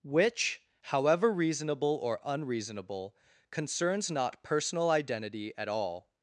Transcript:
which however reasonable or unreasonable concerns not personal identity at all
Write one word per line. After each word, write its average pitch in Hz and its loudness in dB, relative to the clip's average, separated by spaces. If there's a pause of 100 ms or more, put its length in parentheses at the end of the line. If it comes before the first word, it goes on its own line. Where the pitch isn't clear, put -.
which 165 2 (200)
however 160 4
reasonable 151 0
or 113 -2
unreasonable 104 -4 (360)
concerns 175 -2
not 135 -2
personal 165 0
identity 110 -2
at 107 -4
all 98 -4 (140)